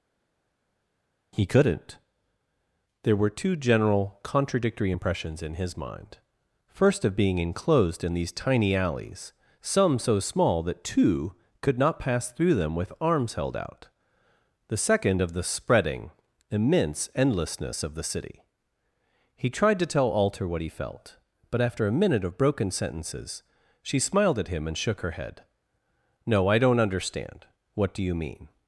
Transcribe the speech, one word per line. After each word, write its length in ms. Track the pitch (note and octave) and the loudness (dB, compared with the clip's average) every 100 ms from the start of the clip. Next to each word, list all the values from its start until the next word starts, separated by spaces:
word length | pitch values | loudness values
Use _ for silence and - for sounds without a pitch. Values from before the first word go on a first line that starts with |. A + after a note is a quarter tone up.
| _ _ _ _ _ _ _ _ _ _ _ _ _ | _ _ _ _ _ _ _ _ _ _ _ _ _
He 120 | - G#2 | -2 4
couldn't. 520 | B2 C#3+ D#2 - - _ _ _ _ _ _ _ _ _ _ | 4 4 0 -8 -20 _ _ _ _ _ _ _ _ _ _
There 140 | - G#2 | 0 2
were 140 | G#2 | 2
two 260 | - F#3+ F3 | 0 -2 0
general, 640 | B2 A2+ G#2+ G2+ G2 - | 2 4 4 2 0 -8
contradictory 720 | - C#3+ C#3 B2 A2+ - G2+ | -2 -2 0 -2 -2 -2 -2
impressions 520 | F2+ F#2+ E2+ E2 D#2 | 0 -2 -4 -6 -8
in 120 | D#2+ | -8
his 240 | D#2 F2+ F2 | -6 -6 -6
mind: 400 | B1+ G1+ - - _ _ _ _ _ | -10 -12 -18 -20 _ _ _ _ _
first, 380 | - G3 F#3+ | 2 2 2
of 100 | A2 | -2
being 220 | F#2+ G2 F2+ | 2 2 2
enclosed 640 | E2+ E2+ - D3 F2 - | 0 -2 2 4 4 0
in 100 | F2 | -4
these 200 | F2 F2 | -2 -4
tiny 420 | - - B2+ G2+ | -4 0 2 2
alleys, 560 | F#2+ F#2 C2+ G#1+ - - _ _ _ | 2 0 -4 -10 -16 -18 _ _ _
some 400 | - G3 F#3+ B2+ | -2 2 4 2
so 180 | - G#2 | 2 0
small 460 | - F#3 D#3+ E2 | 0 0 2 2
that 180 | E2+ F2 | -2 -6
two 540 | - - A2+ D2+ E2+ - _ _ | -2 2 2 2 -4 -10 _ _
could 180 | - B2 | -2 2
not 220 | D3 D#3+ | 0 0
pass 320 | C#3 B2 - | -2 -2 -4
through 240 | - F3 B2 | 0 2 2
them 180 | D#2 | 0
with 180 | E2 F#2 - | -2 -4 -4
arms 340 | E3 D#3+ A#2 | -2 0 -2
held 220 | - C#2 A#1+ | -4 -4 -6
out; 300 | - - - _ _ _ _ _ _ _ _ | -10 -14 -20 _ _ _ _ _ _ _ _
the 100 | G#2+ | -4
second, 460 | - A3 G#2+ F#2 | 0 2 2 2
of 120 | F2+ | 0
the 100 | E2+ | -2
spreading, 640 | - - - A#2 E2 B1+ A1 _ _ _ _ | -6 -8 2 2 2 -6 -10 _ _ _ _
immense 640 | G#2 A2+ F3 D#2+ D2+ - | 0 2 2 0 -4 -6
endlessness 680 | - C3+ F#2+ D#2 - C2 - | 0 0 2 -4 -6 -8 -6
of 100 | D#2+ | -8
the 160 | D2+ D2+ | -8 -8
city. 320 | E2 - - _ _ _ _ _ _ _ _ _ | -8 -10 -18 _ _ _ _ _ _ _ _ _
He 160 | _ B2+ | _ -6
tried 260 | - G#3 G3 | 2 2 2
to 80 | |
tell 240 | E3+ D3 B2+ | 0 2 2
Alter 380 | G#2 G2+ - F#2 | 2 0 0 -4
what 160 | E2+ | -4
he 160 | D#2+ - | -6 -8
felt, 380 | A#1 - - - _ _ _ | -10 -10 -20 -20 _ _ _
but 100 | A#2+ | -2
after 240 | A#2+ - | -2 0
a 140 | G#2 B2+ | 0 2
minute 260 | G#3 A#2+ | 2 2
of 140 | F2+ - | -2 0
broken 320 | C3+ C#3 G2 | 0 2 -4
sentences, 720 | - F#2 D#2 E2 - - - _ _ _ _ | -2 -6 -6 -10 -12 -12 -16 _ _ _ _
she 160 | - C#3 | -4 -2
smiled 400 | - G3 G3+ A#2+ | 0 2 2 0
at 80 | E2+ | -2
him 200 | E2+ D#2 | -4 -4
and 80 | |
shook 260 | D#2+ - G#2 | -4 -4 -4
her 100 | F2+ | -6
head. 320 | D#2 A#1 - _ _ _ _ _ _ _ _ | -6 -12 -14 _ _ _ _ _ _ _ _
"No, 220 | - G#2 F#2+ | 0 2 4
I 100 | A2 | 4
don't 220 | B2+ A#2+ | 4 4
understand. 680 | A2 F#2 - - - - - _ _ | 2 0 -4 -8 -10 -16 -20 _ _
What 180 | - G2 | -2 -2
do 80 | - | 0
you 140 | F#2 | -2
mean?" 340 | E2+ D2+ - D2+ _ | -2 -4 -8 -20 _